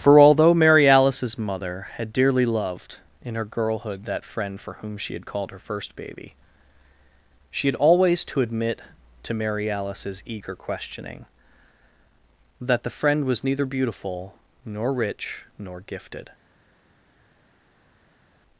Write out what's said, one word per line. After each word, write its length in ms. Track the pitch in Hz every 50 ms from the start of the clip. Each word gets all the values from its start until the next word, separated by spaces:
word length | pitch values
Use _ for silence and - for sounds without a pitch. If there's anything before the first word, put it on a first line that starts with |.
For 180 | - 143 147 147
although 360 | 143 147 151 147 160 170 175
Mary 340 | 170 160 160 156 156 143 139
Alice's 480 | 135 135 135 135 127 - 131 113 -
mother 480 | - 110 101 95 92 95 90 90 95 98 - -
had 140 | - 117 110
dearly 320 | - 131 131 135 131 127 127
loved, 540 | 117 113 110 101 92 90 90 - - - - _ _ _ _ -
in 120 | 123 113
her 100 | 113 107
girlhood, 640 | 107 - 120 113 110 110 104 - 110 98 98 101
that 180 | - 98 92 -
friend 340 | - - 117 101 98 98 98
for 180 | - 95 - -
whom 160 | - 107 107
she 160 | 98 - - 101
had 140 | 92 92
called 240 | - - 101 98 90
her 100 | - 95
first 380 | - - 110 101 - - -
baby, 380 | - - - - - - - _ _ _ _ _ _ _ _ _ _ _ _ _ _ _ _ _ _ _ _ _ _ _ _
she 160 | - - -
had 80 | 139 135
always 480 | - 143 156 175 180 185 180 170 170 -
to 160 | - - 139
admit, 420 | 123 110 117 113 113 113 113 - - - - _ - - _ - -
to 100 | - 117
Mary 360 | 110 107 107 107 104 104 107
Alice's 540 | 104 101 101 98 98 - - 101 98 95 -
eager 300 | - 113 107 - - 92
questioning, 680 | - - - 98 90 - - - - 95 90 87 87 - _ _ _ _ _ _ _ _ _ _ _ _ _ _ _ _ _ _ _ _ _ _ _ _ _ _ _
that 240 | 127 123 123 117 -
the 120 | 120 -
friend 280 | - - 147 147 151 143
was 180 | 131 123 - -
neither 220 | 135 135 135 143
beautiful 680 | 131 135 131 131 117 104 - - 95 92 90 92 98 - _ _ _ _ _ _
nor 280 | 110 104 104 113 131 139
rich 480 | 127 113 104 101 - - - - - - _ _ -
nor 220 | 104 92 90 90
gifted. 480 | 95 - 98 92 - - - - - - - _ _ _ _ _ _ _ _ _ _ _ _ _ _ _ _ _ _ _ _ _ _ _ _ _ _ _ _ _ _ _ _ _ _ _ _ _ _ _ _ _ _ _ _